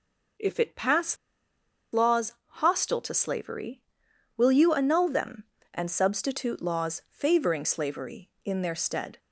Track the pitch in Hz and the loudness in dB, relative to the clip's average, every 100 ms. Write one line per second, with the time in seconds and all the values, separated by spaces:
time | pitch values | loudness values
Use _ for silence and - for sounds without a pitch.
0 | _ _ _ _ 190 - - - 233 311 | _ _ _ _ -4 0 -2 -2 0 0
1 | 330 - _ _ _ _ _ _ _ - | 0 -10 _ _ _ _ _ _ _ 2
2 | 233 233 220 _ _ - 320 359 - 127 | 4 2 -2 _ _ 0 2 2 -2 -2
3 | - 170 - 143 - 73 - 262 _ _ | -2 -4 -2 -4 -4 -8 -8 -10 _ _
4 | _ _ _ - 247 262 339 294 269 330 | _ _ _ 2 4 6 6 4 2 2
5 | 359 175 - - - _ _ - 175 - | 2 -2 -4 -12 -18 _ _ -6 -6 2
6 | 190 202 277 262 240 233 175 165 165 - | 2 2 -4 -4 -6 -4 -4 -2 -4 -6
7 | _ _ - 339 226 156 147 - 143 143 | _ _ 2 2 2 -2 -4 -2 -4 -4
8 | 131 - 175 _ - 190 180 165 - 156 | -10 -12 -18 _ -4 -2 -2 -4 -4 -6
9 | 160 - _ | -8 -14 _